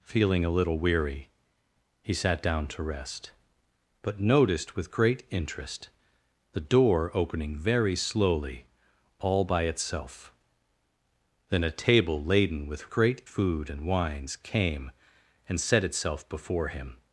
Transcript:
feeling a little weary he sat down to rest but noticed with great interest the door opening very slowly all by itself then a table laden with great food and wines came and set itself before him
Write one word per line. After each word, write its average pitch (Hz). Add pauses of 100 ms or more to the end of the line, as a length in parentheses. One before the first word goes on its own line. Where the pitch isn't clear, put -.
feeling 95
a 85
little 85
weary 78 (720)
he 104
sat 87
down 78
to -
rest - (680)
but 104
noticed 104
with 87
great 117
interest - (640)
the -
door 90
opening 80
very 101
slowly 82 (560)
all 98
by 87
itself - (1160)
then 90
a 82
table 82
laden 82
with 73
great 120
food 82
and 73
wines 78
came 76 (560)
and 90
set 107
itself 80
before 85
him 65 (140)